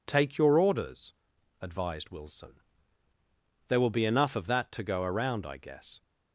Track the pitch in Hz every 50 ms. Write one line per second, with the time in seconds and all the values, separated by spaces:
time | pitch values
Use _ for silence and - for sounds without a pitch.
0 | _ - - 143 147 139 - - 151 147 143 160 185 202 185 120 82 65 64 -
1 | - - _ _ _ _ _ _ _ _ _ _ - 87 82 95 90 87 80 78
2 | - - 92 78 76 76 - - - 69 - _ _ _ _ _ _ _ _ _
3 | _ _ _ _ _ _ _ _ _ _ _ _ _ _ 127 123 127 117 104 120
4 | 110 107 113 131 147 139 - 113 90 92 123 127 120 _ - - 101 104 95 92
5 | 92 92 92 107 123 135 120 107 85 73 69 67 - 67 65 - - - - -
6 | _ _ _ _ _ _